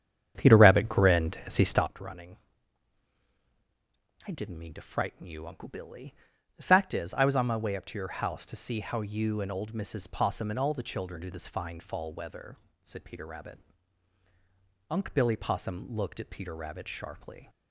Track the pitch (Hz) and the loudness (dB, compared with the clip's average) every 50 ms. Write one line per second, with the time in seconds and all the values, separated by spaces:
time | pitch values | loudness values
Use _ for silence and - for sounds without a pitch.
0 | _ _ _ _ _ _ _ - - 139 113 104 107 95 95 101 - - - - | _ _ _ _ _ _ _ 4 8 10 12 12 12 12 12 8 2 2 2 6
1 | 98 92 87 85 80 80 - - - - - - 98 - - - 85 80 - - | 6 6 6 6 2 0 -4 -6 -6 -2 2 4 4 4 4 4 2 0 -6 -12
2 | 98 95 92 90 87 87 87 - _ _ _ _ _ _ _ _ _ _ _ _ | -14 -14 -12 -14 -16 -18 -20 -20 _ _ _ _ _ _ _ _ _ _ _ _
3 | _ _ _ _ _ _ _ _ _ _ _ _ _ _ _ _ _ _ _ _ | _ _ _ _ _ _ _ _ _ _ _ _ _ _ _ _ _ _ _ _
4 | _ _ _ _ - - 170 - 110 101 87 80 82 82 78 82 - - - - | _ _ _ _ -12 -10 -8 -6 -6 -8 -6 -10 -10 -10 -12 -14 -16 -6 -4 -4
5 | 98 98 _ _ - 90 78 78 80 82 90 _ - - - 92 82 82 - 110 | -4 -4 _ _ -14 -12 -12 -10 -10 -12 -12 _ -14 -12 -12 -12 -12 -12 -14 -16
6 | 131 147 _ _ - _ _ _ _ _ _ - - - 180 196 202 - - 98 | -16 -16 _ _ -20 _ _ _ _ _ _ -20 4 6 6 6 6 0 -4 -4
7 | 85 90 - 131 135 139 135 131 123 123 117 110 110 104 98 95 - - - 104 | -4 -4 0 2 2 4 4 2 0 0 -2 -2 -2 -4 -4 -4 -8 -10 -10 -8
8 | 95 95 - - - 92 85 - - - - - - - 120 110 101 - - 113 | -8 -8 -6 -4 -4 -4 -4 -6 -10 -8 -6 -4 -4 -2 -4 -4 -4 -4 -4 -4
9 | 107 104 104 107 110 110 107 107 98 95 98 95 107 107 110 110 101 - - 104 | -4 -4 -2 -2 0 0 0 -2 -4 -4 -4 -6 -6 -6 -6 -4 -4 -4 -4 -4
10 | - - - - - 101 98 - 110 107 104 123 135 147 151 147 120 - - 107 | -6 -6 -2 0 0 0 2 0 -2 -2 -2 -2 -2 -2 -2 -4 -6 -6 -6 -6
11 | 95 90 90 82 82 90 90 95 - - - - 87 85 85 82 - - - 87 | -6 -6 -8 -8 -8 -8 -6 -8 -8 -6 -6 -6 -6 -6 -10 -12 -10 -8 -8 -6
12 | 80 80 80 85 85 82 - 90 - - 131 _ _ _ _ _ _ - - - | -6 -8 -8 -8 -10 -10 -10 -12 -14 -14 -18 _ _ _ _ _ _ -12 -12 -12
13 | - - - 78 78 80 80 80 80 - - - _ _ _ _ _ _ _ _ | -12 -12 -14 -12 -12 -12 -12 -12 -12 -14 -16 -18 _ _ _ _ _ _ _ _
14 | _ _ _ _ _ _ _ _ _ _ _ _ _ _ _ _ _ _ 156 190 | _ _ _ _ _ _ _ _ _ _ _ _ _ _ _ _ _ _ -6 -6
15 | 196 - - 143 123 120 110 - - - 98 95 - 104 90 90 - - 117 107 | -6 -2 0 2 2 2 0 -2 -2 -2 -2 -2 -2 -6 -6 -8 -8 -6 -4 -4
16 | 101 - - - - _ - - 95 82 82 80 80 78 80 90 80 - - - | -4 -4 -4 -10 -12 _ -10 -12 -10 -10 -8 -8 -8 -10 -10 -10 -10 -10 -10 -10
17 | - 76 - - - - - - - - _ _ _ _ | -10 -12 -12 -14 -16 -18 -18 -18 -20 -20 _ _ _ _